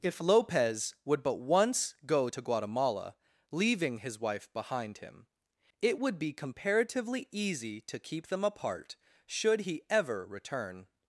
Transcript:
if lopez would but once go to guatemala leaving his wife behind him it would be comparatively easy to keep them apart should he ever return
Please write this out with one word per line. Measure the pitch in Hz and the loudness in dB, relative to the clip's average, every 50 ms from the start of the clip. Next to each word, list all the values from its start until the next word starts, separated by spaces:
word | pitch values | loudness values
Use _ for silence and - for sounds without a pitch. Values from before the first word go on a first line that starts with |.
if | - 180 - - | -2 -2 -4 0
lopez | 170 175 202 226 226 - 170 147 120 113 113 110 - - - _ _ | 4 6 6 6 6 4 2 2 2 2 2 -2 -6 -8 -8 _ _
would | 139 147 143 | 0 0 2
but | 127 139 117 | 2 -2 -2
once | 85 123 131 165 185 208 240 254 - - - - _ - | -2 2 4 6 6 6 4 2 -2 -2 -4 -8 _ -2
go | 131 156 143 127 | 2 2 2 2
to | 123 - 135 | 2 -2 -6
guatemala | 123 123 117 110 104 104 110 123 135 131 107 95 92 95 - _ _ _ _ _ _ _ | -2 0 0 0 0 -2 0 2 2 2 0 -2 -6 -10 -14 _ _ _ _ _ _ _
leaving | 139 165 208 233 240 185 165 135 120 107 | -2 0 2 2 2 2 0 -2 -2 -4
his | 113 131 110 | -8 -8 -6
wife | 107 117 110 104 101 - _ | -2 -2 -2 -2 -2 -6 _
behind | _ 113 104 - 135 123 113 107 101 - | _ -8 -6 -4 -4 -4 -4 -6 -10 -12
him | - - - - - _ _ _ _ _ _ _ _ _ _ _ | -14 -16 -16 -20 -20 _ _ _ _ _ _ _ _ _ _ _
it | - 233 - | 2 2 2
would | - 262 269 202 156 | 2 0 -2 -2 -2
be | 160 151 143 | -4 -6 -4
comparatively | - 156 135 - - - 202 202 226 240 226 - 262 226 226 254 254 - _ | -6 -10 -10 -10 -4 -2 2 2 2 2 2 -2 -4 -4 -2 -6 -6 -6 _
easy | - 208 208 196 175 131 113 110 104 107 | -6 -4 -2 -2 -2 -4 -6 -8 -8 -8
to | _ - - | _ -10 -10
keep | 117 - - 160 160 156 | -10 -8 -8 -8 -8 -4
them | - 185 190 196 | -4 -4 0 0
apart | 208 208 - - 113 95 82 - - - _ _ _ _ _ _ | -2 -2 -2 -4 -4 -4 -4 -8 -16 -20 _ _ _ _ _ _
should | - - - - 220 220 214 | -10 -8 0 2 2 2 2
he | 202 190 160 - _ _ | 0 -4 -6 -6 _ _
ever | 208 220 185 131 110 98 90 | 0 0 2 0 -4 -6 -6
return | 95 101 98 _ - 143 131 107 92 90 92 95 _ _ _ _ | -10 -12 -12 _ -8 -6 -6 -6 -6 -10 -12 -16 _ _ _ _